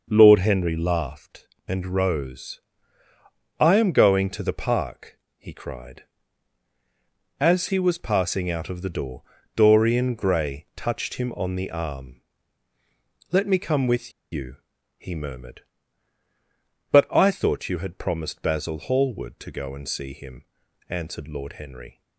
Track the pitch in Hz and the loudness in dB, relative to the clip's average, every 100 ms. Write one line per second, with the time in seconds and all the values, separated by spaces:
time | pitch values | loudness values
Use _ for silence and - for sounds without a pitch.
0 | - 107 107 104 101 95 87 82 87 85 | 0 10 10 10 6 2 0 -2 0 0
1 | 69 73 - - _ _ - 95 92 92 | -2 -10 -20 -20 _ _ -8 -6 -2 0
2 | 92 80 65 65 - - _ _ _ _ | 0 -2 -6 -12 -16 -18 _ _ _ _
3 | _ _ _ _ _ _ 156 202 214 123 | _ _ _ _ _ _ 4 4 4 6
4 | 104 98 98 - 92 - - 113 67 - | 6 6 0 -2 -4 -4 -2 -2 -2 -10
5 | - _ _ _ 95 - - 62 64 65 | -20 _ _ _ -14 -10 -10 -10 -14 -18
6 | _ _ _ _ _ _ _ _ _ _ | _ _ _ _ _ _ _ _ _ _
7 | _ _ _ _ 151 180 - 190 180 170 | _ _ _ _ 2 2 0 0 0 -2
8 | - 101 90 98 90 82 80 90 90 82 | -2 0 0 -2 -2 -4 -6 -6 -4 -4
9 | 67 64 _ _ _ - 107 107 113 120 | -6 -10 _ _ _ 4 6 6 4 2
10 | 127 117 95 85 76 71 - - - 117 | -2 -2 0 0 -2 -6 -14 -8 -6 -6
11 | - - 123 - 92 92 95 82 80 69 | -8 -6 -6 -4 -4 -4 -4 -4 -6 -6
12 | 65 62 _ _ _ _ _ _ _ _ | -12 -20 _ _ _ _ _ _ _ _
13 | _ _ _ 180 220 185 - 147 127 123 | _ _ _ 0 2 -2 0 0 2 -2
14 | - _ _ 78 64 65 _ _ _ _ | -4 _ _ -8 -8 -14 _ _ _ _
15 | - 82 73 64 62 - _ _ _ _ | -8 -6 -6 -10 -14 -18 _ _ _ _
16 | _ _ _ _ _ _ _ _ _ 143 | _ _ _ _ _ _ _ _ _ 4
17 | - 156 196 - 87 73 - 87 92 - | 4 2 2 2 -2 -2 -4 -6 -6 -6
18 | - 82 78 - 82 80 82 78 - 127 | -4 -4 -6 -4 -2 -2 -4 -8 -2 0
19 | 139 98 60 - - 67 67 69 69 - | 0 -4 -12 -12 -12 -8 -8 -8 -10 -8
20 | 69 65 67 62 _ _ _ _ _ 90 | -10 -10 -14 -16 _ _ _ _ _ -8
21 | 80 - 71 73 69 - 73 64 60 _ | -6 -10 -8 -8 -8 -10 -14 -12 -16 _
22 | _ | _